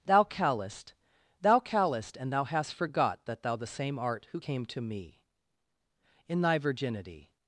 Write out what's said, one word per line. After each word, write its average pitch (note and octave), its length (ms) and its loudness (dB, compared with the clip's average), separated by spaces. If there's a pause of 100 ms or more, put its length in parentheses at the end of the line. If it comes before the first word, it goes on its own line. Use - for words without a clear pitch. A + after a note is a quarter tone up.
Thou G3 180 8
callest, C3 680 -2 (480)
thou G#3+ 180 6
callest F3+ 580 0
and C3 160 -4
thou C#3 120 2
hast D#3 300 -4
forgot C#3+ 500 0
That A#2 180 -8
thou A#2 140 -2
the A2+ 100 -8
same C#3 320 -6
art A#2 320 -4
Who E3+ 100 -8
came C3+ 300 -4
to B2+ 160 -8
me G2+ 420 -10 (1040)
In F3 140 0
thy E3 160 4
Virginity. A2+ 760 -4 (140)